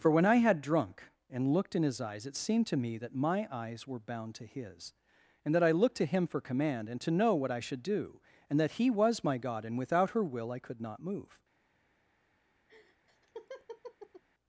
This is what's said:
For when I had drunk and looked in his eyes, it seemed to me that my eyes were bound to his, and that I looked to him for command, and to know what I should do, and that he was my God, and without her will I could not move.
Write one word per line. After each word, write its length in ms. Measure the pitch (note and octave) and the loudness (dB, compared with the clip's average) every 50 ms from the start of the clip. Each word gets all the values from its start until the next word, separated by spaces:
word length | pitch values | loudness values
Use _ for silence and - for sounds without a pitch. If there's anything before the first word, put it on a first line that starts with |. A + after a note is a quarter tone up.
For 80 | - E3 | 4 6
when 160 | D3+ E3 F3 | 6 6 6
I 120 | G3+ A#3 | 6 6
had 240 | B3 A#3 A#3 F#3+ D3+ | 6 6 4 4 2
drunk 420 | C3+ C#3 D#3+ D#3+ A#2+ - - - - - _ _ _ _ | 0 0 2 2 0 -2 -8 -18 -20 -20 _ _ _ _
and 180 | - B2 C3 | -4 -2 2
looked 280 | C3+ D3 F3+ G3 - - | 2 2 2 0 0 -2
in 80 | F#3+ D#3+ | 0 0
his 180 | C#3+ A#2+ - | 0 -2 -4
eyes, 240 | B2 G#2+ G#2 G#2+ G#2+ | -8 -8 -8 -10 -10
it 100 | C#3 C#3 | -10 -10
seemed 300 | - - - G#3+ A#3 A3+ | -6 -2 0 2 2 2
to 100 | - F3+ | 2 0
me 220 | C#3 A#2+ A#2 A2+ | -2 -2 -2 -6
that 160 | A2+ B2 A2+ - | -6 -8 -8 -4
my 340 | C3 C#3 D#3+ F3+ G3+ G#3+ - | -2 0 0 0 -2 -2 -4
eyes 340 | C#3 A#2+ A#2 A2+ A#2 A2+ - | -8 -8 -8 -8 -10 -12 -10
were 140 | C#3 C3 A#2 | -10 -12 -10
bound 340 | G#2+ - A#2+ A2+ A2 A2+ G#2+ | -8 -8 -8 -8 -8 -10 -12
to 140 | - - | -14 -16
his, 480 | - - C#3 A#2+ F#2+ F2 F2 - - _ _ _ _ _ _ _ _ _ _ _ | -12 -12 -12 -12 -12 -14 -16 -18 -20 _ _ _ _ _ _ _ _ _ _ _
and 80 | D3+ D#3 | 2 4
that 80 | F3 | 6
I 80 | E3+ E3 | 6 6
looked 280 | D#3+ E3+ A3 B3+ - | 6 6 4 2 2
to 100 | - F#3+ | 0 -2
him 180 | C3+ F3+ F#3+ F3 | 0 2 0 0
for 160 | - - C#3+ | 0 -4 -8
command, 480 | - - B2+ C3 D3+ D#3 C3+ A#2 G#2+ G#2+ | -4 -2 -2 0 0 0 -2 -4 -6 -8
and 100 | B2 B2 | -8 -6
to 100 | - E3 | -2 0
know 240 | E3 F3+ A3 A#3 G3+ | 2 2 4 4 2
what 160 | D3 C3+ C3 | 2 0 -2
I 80 | B2 A#2+ | -4 -4
should 240 | A2+ - D3 B2+ A#2+ | -4 -6 -8 -8 -4
do, 360 | F3+ G#3 F3+ A#2 D#2+ - - _ _ _ _ _ _ | -4 -2 -2 -4 -6 -10 -20 _ _ _ _ _ _
and 100 | C#3+ D3+ | 2 2
that 120 | D#3+ D3 | 2 2
he 180 | - - A#3 C4 | 0 2 2 2
was 340 | A#3 G3 G#3+ A3+ A#3 - - | 4 4 4 2 2 2 0
my 140 | D3+ C3+ | -2 -2
God, 260 | B2 B2 B2+ A#2 A2 G#2+ | 0 -2 -4 -4 -4 -6
and 140 | A2+ A#2 | -4 -4
without 320 | B2 C3 - E3+ F3 F#3+ F#3 | -4 -2 2 2 2 2 2
her 140 | - A#3 G#3 | 2 -2 -2
will 280 | D#3 B2 A#2+ A2+ A#2 | 0 -4 -6 -6 -6
I 60 | B2 | -8
could 240 | C3 - - C3 A2+ | -10 -10 -12 -10 -8
not 200 | A2+ A2+ G#2+ - | -8 -8 -8 -8
move. 380 | D3+ F3+ G3+ D3+ - _ - _ _ _ _ _ _ _ _ _ _ _ _ _ _ _ _ _ _ _ _ _ _ _ _ _ _ _ A4 A4 G#4+ _ _ _ _ _ _ _ _ _ _ A4+ - _ C5 C5 _ - A4+ A4+ _ A#4 _ _ G4+ - _ F#4 _ _ _ _ _ | -8 -8 -8 -8 -10 _ -20 _ _ _ _ _ _ _ _ _ _ _ _ _ _ _ _ _ _ _ _ _ _ _ _ _ _ _ -20 -20 _ _ _ _ _ _ _ _ _ _ _ -18 -16 _ -18 -18 _ -18 -18 _ _ -18 _ _ -20 -20 _ -20 _ _ _ _ _